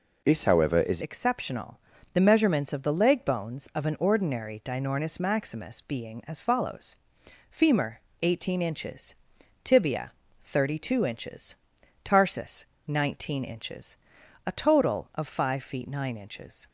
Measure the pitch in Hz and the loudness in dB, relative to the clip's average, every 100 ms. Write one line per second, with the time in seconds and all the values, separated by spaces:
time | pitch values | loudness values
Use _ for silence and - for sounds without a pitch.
0 | _ _ - 156 - 85 78 85 - 87 | _ _ 2 4 4 4 6 2 2 -2
1 | 85 - 247 247 - 120 - - _ _ | -2 -2 -2 -2 -6 -8 -8 -16 _ _
2 | - 180 190 220 214 151 143 139 147 160 | -4 2 6 6 4 2 -2 -4 -2 2
3 | 233 277 - 120 104 131 - 156 151 156 | 4 4 0 -2 -4 -8 -6 -2 -2 0
4 | 180 214 175 120 110 107 - 127 135 139 | 0 2 0 -2 -6 -10 -6 -4 -2 -2
5 | 156 - 180 214 - 113 90 - - 139 | -2 -2 0 0 -2 -4 -8 -10 -6 -8
6 | 113 113 - 156 - 247 147 - - - | -6 -12 -10 -6 0 0 -2 -6 -10 -10
7 | _ _ - - _ - 320 220 113 113 | _ _ -20 -20 _ 0 4 4 0 -6
8 | _ _ 170 180 - 180 170 151 - - | _ _ -2 0 -2 -2 -2 -4 -8 -8
9 | - - _ _ - _ - 254 165 101 | -12 -12 _ _ -20 _ 4 6 6 -2
10 | 62 _ _ _ - 147 139 156 - 254 | -6 _ _ _ -2 0 0 -2 0 0
11 | 147 113 - - - - _ _ _ _ | 0 -2 -10 -8 -8 -10 _ _ _ _
12 | - 196 190 - - - - _ - 147 | 4 6 6 0 -4 -8 -8 _ -4 0
13 | 143 - - 143 123 110 - - - - | 0 -2 -4 -4 -6 -8 -10 -8 -8 -10
14 | _ _ - - - - 294 302 170 101 | _ _ -20 -10 -8 -2 4 4 4 0
15 | - - 151 - 135 135 - 131 - 139 | -4 -8 -6 -2 0 -2 -4 -8 -6 -6
16 | 135 110 98 - - - - | -6 -6 -12 -14 -12 -14 -12